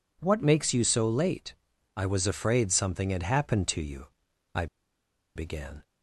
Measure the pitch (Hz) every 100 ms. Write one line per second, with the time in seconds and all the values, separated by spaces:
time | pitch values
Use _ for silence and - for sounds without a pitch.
0 | _ _ 165 214 147 151 - 123 110 117
1 | 113 117 180 - - - _ _ _ -
2 | 95 98 98 - 107 123 104 - 95 87
3 | 95 92 85 135 147 107 87 - 76 69
4 | 67 _ _ _ _ 87 82 _ _ _
5 | _ _ _ - 80 78 73 76 - _